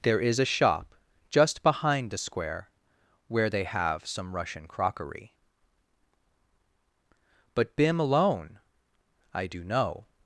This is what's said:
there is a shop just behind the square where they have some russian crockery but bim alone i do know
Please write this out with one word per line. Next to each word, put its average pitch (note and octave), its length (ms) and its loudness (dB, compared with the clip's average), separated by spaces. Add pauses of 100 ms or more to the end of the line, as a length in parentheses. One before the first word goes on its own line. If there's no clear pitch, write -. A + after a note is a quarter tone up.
there A2 160 4
is A#2 200 2
a C3+ 60 4
shop F#2 500 0 (340)
just D3+ 320 4
behind C#3+ 500 0
the G2 60 -6
square E2+ 520 -6 (580)
where A2+ 220 0
they G2+ 140 -2
have E2+ 420 -2
some F#2 300 -8
russian E2+ 320 -8
crockery F#2 680 -4 (2250)
but A#2 220 -2
bim D#3+ 240 2
alone C#3 600 0 (760)
i F#2 140 -4
do E2+ 160 -10
know G#2 420 -2 (200)